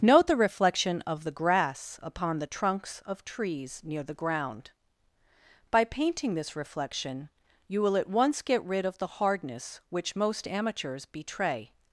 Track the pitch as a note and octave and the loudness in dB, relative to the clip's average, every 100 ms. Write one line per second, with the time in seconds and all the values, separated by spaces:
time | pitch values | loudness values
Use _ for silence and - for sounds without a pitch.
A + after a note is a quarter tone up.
0 | A3 D4+ F4 C#4 G#3 - F#3 - F#3 F3 | 10 8 8 4 2 4 2 4 -2 -2
1 | - D#3 D#3+ C#3 E3 F#3 D3+ C3 - - | -4 -4 -6 0 4 4 2 -4 -14 -12
2 | D#3 - E3+ D#3+ D3 - G3 G3 - - | -12 -4 -2 -2 -4 -2 0 0 -6 -14
3 | - G3 - - G3+ D3+ C3 - D#3+ D3+ | -10 -10 -8 -6 -4 -4 -8 -12 -6 -6
4 | C#3 D3 E3 D#3+ C3+ G#2+ - _ _ _ | -6 -4 -2 -2 -2 -8 -16 _ _ _
5 | _ _ _ _ _ _ _ A3+ A3+ B3+ | _ _ _ _ _ _ _ 2 2 0
6 | D#4+ E4+ C4 E3 D3+ D3+ C#3+ D#3 C3+ - | 0 0 -2 -2 -4 -8 -6 -6 -6 -6
7 | C#3 C3 D3 _ _ _ _ G3+ G#3 G3 | -6 -8 -10 _ _ _ _ 0 2 2
8 | - G3+ C4+ D4 - B3 F3 F#3+ F#3 - | 2 2 2 2 0 0 0 -2 -2 -4
9 | F#3 - G3+ G3 C3+ A#2+ - - _ F3 | -8 0 0 0 -4 -10 -12 -18 _ -6
10 | E3+ G3 G#3+ G#3+ - G3 A3 - D3 C3+ | -4 -2 -2 -2 -6 -4 -4 -4 -8 -8
11 | - D#3 - - F#3 B2 G#2+ _ _ | -12 -14 -12 -2 -2 -2 -8 _ _